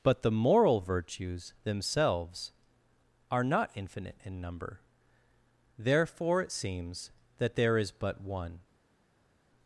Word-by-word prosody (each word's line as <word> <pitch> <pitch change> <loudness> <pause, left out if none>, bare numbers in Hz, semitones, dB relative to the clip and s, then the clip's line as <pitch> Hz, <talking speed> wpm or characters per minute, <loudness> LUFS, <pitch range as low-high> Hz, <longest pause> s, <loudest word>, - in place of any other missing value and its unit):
But 130 -2 +4
the 115 - +3
moral 120 - +6
virtues 90 -1 -5
themselves 100 - 0 0.8
are 125 0 +2
not 130 - +2
infinite 95 -3 -10
in 95 -1 -11
number. 85 +1 -10 1.0
Therefore 165 +8 +2
it - - -6
seems 90 -3 -6 0.3
that 120 -1 0
there 115 -2 +4
is 105 -4 0
but 100 0 -5
one. 90 -3 -8
100 Hz, 110 wpm, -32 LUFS, 90-125 Hz, 1.0 s, moral